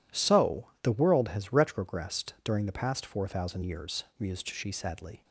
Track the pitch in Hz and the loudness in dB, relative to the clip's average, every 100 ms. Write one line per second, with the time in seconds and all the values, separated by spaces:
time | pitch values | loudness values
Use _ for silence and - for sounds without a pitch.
0 | _ - - 202 120 - - _ 127 110 | _ -4 6 6 6 0 -10 _ -2 4
1 | 170 156 117 104 98 135 151 - 95 90 | 6 6 4 -4 2 4 4 0 -4 -6
2 | 90 - - - - 107 104 - 127 135 | -6 -8 -10 -6 -2 0 0 -2 -4 -4
3 | - 104 95 95 90 92 92 80 78 - | -6 -4 -2 -2 -4 -4 -6 -6 -6 -8
4 | - _ 101 90 - - 104 - 92 82 | -10 _ -6 -4 -8 -8 -8 -6 -6 -6
5 | 80 - _ | -12 -16 _